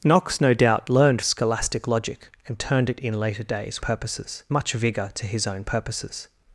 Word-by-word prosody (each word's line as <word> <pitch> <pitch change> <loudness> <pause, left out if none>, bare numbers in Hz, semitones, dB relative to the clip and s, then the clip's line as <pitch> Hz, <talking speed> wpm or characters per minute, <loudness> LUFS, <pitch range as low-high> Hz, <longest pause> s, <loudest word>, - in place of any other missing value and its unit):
Knox 165 +3 +4
no 130 -4 +6
doubt 115 -1 +4
learned 130 -2 +6
scholastic 110 +1 0
logic, 115 -2 -3 0.2
and 115 - -8
turned 130 +2 +1
it 125 - -5
in 120 -4 -4
later 110 +1 -3
days - - -6
purposes - - -5
much - - 0
vigour 110 -4 -2
to 115 - -5
his 110 0 -2
own 95 0 -6
purposes. - - -5
115 Hz, 175 wpm, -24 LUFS, 110-125 Hz, 0.2 s, no